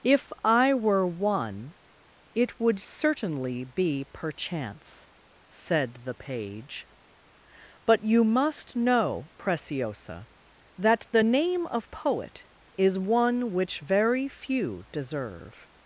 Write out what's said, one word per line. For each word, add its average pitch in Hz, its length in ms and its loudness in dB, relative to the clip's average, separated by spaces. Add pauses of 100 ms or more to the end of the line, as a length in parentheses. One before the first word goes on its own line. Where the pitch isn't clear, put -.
"If 262 280 2 (120)
I 247 300 4
were 214 320 2
one, 165 680 -2 (580)
it 240 260 0
would 226 200 2
certainly 139 840 -2
be 139 420 -2
perchance," - 1000 -8 (400)
said 139 460 -2 (120)
the 123 100 -4
page; 113 720 -8 (960)
"but 226 160 4
you 220 220 4
must 262 520 0
know, 220 600 0
Preciosa, 117 920 -4 (480)
that 220 360 2
the 220 120 6
name 330 460 2
of - 260 -6
poet - 540 -4 (320)
is 190 220 4
one 240 560 2
which 185 260 -2
very 226 480 2
few 143 600 -4
deserve. 123 760 -8 (180)